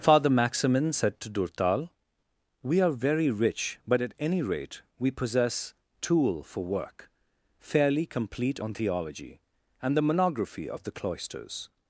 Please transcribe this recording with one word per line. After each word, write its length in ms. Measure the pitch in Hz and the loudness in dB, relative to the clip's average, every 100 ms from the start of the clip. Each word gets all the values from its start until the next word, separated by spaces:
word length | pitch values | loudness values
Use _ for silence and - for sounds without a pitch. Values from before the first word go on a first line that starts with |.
Father 300 | - 151 143 | 8 6 6
Maximin 640 | 127 120 - 131 127 160 | 4 2 2 2 2 0
said 260 | 151 107 - | 0 0 -2
to 100 | 110 | -6
Durtal," 600 | 104 90 - 92 104 170 _ _ _ _ _ _ _ | -2 -4 2 2 2 -2 _ _ _ _ _ _ _
We 180 | 127 175 | 0 2
are 80 | 180 | 2
very 400 | 127 131 156 156 | 2 0 2 0
rich, 480 | 104 110 - - - - | 2 0 0 -8 -8 0
but 140 | 123 | 0
at 140 | 123 - | 0 -4
any 240 | 151 185 | -2 0
rate 400 | 113 80 69 - _ _ | 0 -2 -4 -14 _ _
we 140 | 131 | -2
possess 640 | 131 123 123 120 - - _ _ _ | -2 0 2 0 -2 -10 _ _ _
tool 400 | - 170 127 82 | 0 2 2 0
for 240 | - - | -6 -8
work 460 | 90 95 69 - - _ _ _ _ _ | -4 -4 -6 -14 -20 _ _ _ _ _
fairly 480 | - 151 143 143 165 | 0 2 4 2 -2
complete 520 | 127 107 - 127 135 | -4 -6 -2 -4 -2
on 200 | 110 | -6
theology 680 | 104 104 90 80 73 69 69 _ _ _ _ | -2 -2 -2 -4 -10 -14 -18 _ _ _ _
and 140 | 127 147 | -2 0
the 60 | |
monography 680 | 151 170 185 127 95 - 71 | 2 2 0 0 -6 -6 -10
of 160 | - | -10
the 80 | - | -12
cloisters." 800 | - 95 80 - 65 53 - - _ | -8 -6 -6 -10 -12 -12 -14 -16 _